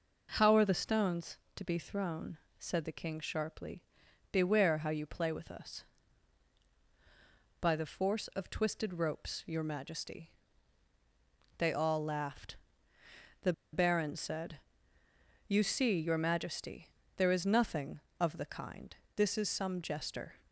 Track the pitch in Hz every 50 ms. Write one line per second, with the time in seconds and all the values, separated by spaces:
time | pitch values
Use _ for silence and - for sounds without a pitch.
0 | _ _ _ _ _ - - - 214 214 214 214 214 190 180 - - - 220 220
1 | 208 185 170 175 - - - _ _ _ _ - 170 - 170 165 - - - 202
2 | 196 175 160 160 175 185 170 - _ _ _ _ - - - 170 156 160 - -
3 | - 165 156 156 - - - 160 151 160 - - 160 160 - 180 _ _ _ _
4 | - - _ _ _ _ - 190 180 180 208 214 196 170 156 156 151 151 160 151
5 | 151 - - - 170 160 160 165 165 - - - - - - - - _ _ _
6 | _ _ _ _ _ _ _ _ _ _ _ _ _ _ _ _ _ _ _ _
7 | _ - - - - - - _ _ _ _ _ - 170 160 151 160 - - -
8 | 185 190 208 220 - - - - 170 - - - 214 214 - - 226 196 180 165
9 | 170 156 147 - - - - - - - 160 160 156 156 151 139 139 - 165 -
10 | - - - - 165 - _ _ _ _ _ _ _ _ _ _ _ _ _ _
11 | _ _ _ _ _ _ _ _ _ _ _ - 170 165 - - 156 160 160 156
12 | 151 156 151 147 147 143 - - - - - - - _ _ _ _ _ _ _
13 | - - - - - - - _ - 185 165 _ _ _ - 165 180 175 175 170
14 | 156 147 - - - - 156 160 165 - 151 - _ _ _ _ _ _ _ _
15 | _ _ _ _ _ _ _ _ _ _ 196 202 208 - - - 269 240 196 170
16 | 156 165 165 160 160 165 170 170 165 165 - - - - - - - - _ _
17 | _ _ _ - 190 180 185 180 165 196 208 233 226 - - 151 139 139 156 147
18 | _ _ _ _ 180 156 156 165 147 - - - - - - - - - - -
19 | _ _ _ - 208 196 - 220 208 - - - 196 190 185 180 165 - 156 151
20 | - - - 123 - - - - _ _